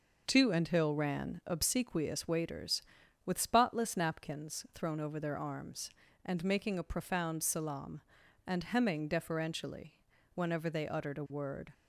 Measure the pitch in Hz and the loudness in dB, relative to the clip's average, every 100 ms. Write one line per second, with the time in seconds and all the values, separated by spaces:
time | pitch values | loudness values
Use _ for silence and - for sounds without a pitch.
0 | _ _ - 262 262 170 165 175 156 147 | _ _ 4 6 8 4 4 4 4 2
1 | 147 139 139 175 - 165 - 254 247 165 | 0 0 -4 -6 -6 0 2 2 0 0
2 | 147 - - 165 165 - 170 - - - | 0 -2 0 0 0 -6 -2 -4 -4 -20
3 | - _ - 180 - 233 247 226 226 - | -20 _ -4 -2 4 6 6 2 0 2
4 | 160 - - 147 156 - - - 170 156 | 0 0 -8 -8 -8 -10 -12 -4 -2 0
5 | 151 151 147 143 151 139 135 - - - | -2 -2 -2 -2 -4 -6 -8 -10 -12 -14
6 | - _ - 180 190 196 214 185 165 175 | -20 _ -4 -2 2 0 0 -4 -4 -6
7 | - 180 165 160 - 165 156 139 151 151 | -2 0 0 0 0 0 -2 -6 -8 -12
8 | _ - - _ - 180 165 240 233 151 | _ -20 -20 _ -4 -4 0 2 2 0
9 | 151 165 - 160 160 160 139 - 156 _ | 0 -2 0 -2 -2 -4 -8 -10 -14 _
10 | _ _ _ - 175 165 165 156 151 156 | _ _ _ -2 0 0 0 -2 -2 -2
11 | 151 139 143 143 139 143 139 - | -4 -6 -6 -4 -4 -6 -10 -16